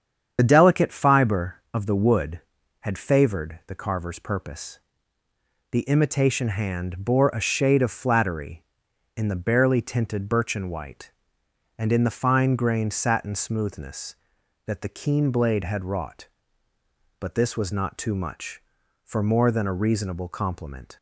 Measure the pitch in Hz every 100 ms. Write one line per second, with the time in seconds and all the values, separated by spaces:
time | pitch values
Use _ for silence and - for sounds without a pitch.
0 | _ _ _ - 120 147 180 - 170 -
1 | 143 139 120 98 87 - _ 117 101 98
2 | 110 107 73 82 _ _ _ _ 110 92
3 | - 139 135 95 78 82 _ 95 104 92
4 | 87 - - 98 - 71 - - _ _
5 | _ _ _ _ _ _ _ 120 131 143
6 | 151 - 135 - 120 98 101 90 90 87
7 | 98 127 139 113 - - 135 139 123 -
8 | 127 117 98 80 73 82 _ _ _ _
9 | _ - 107 90 87 120 131 127 - 127
10 | 110 104 101 117 113 107 92 82 71 58
11 | - _ _ _ _ _ _ - 113 117
12 | 117 - 127 131 135 127 120 113 107 -
13 | 123 113 101 101 - 110 104 - 69 -
14 | - - _ _ _ _ - 104 101 -
15 | - 147 143 120 117 107 90 101 92 95
16 | 71 - - _ _ _ _ _ _ _
17 | _ _ 92 - 120 - 95 101 95 -
18 | 113 98 82 - - - _ _ _ _
19 | _ 110 104 113 120 110 101 92 107 110
20 | 98 87 90 - 98 85 78 67 58 -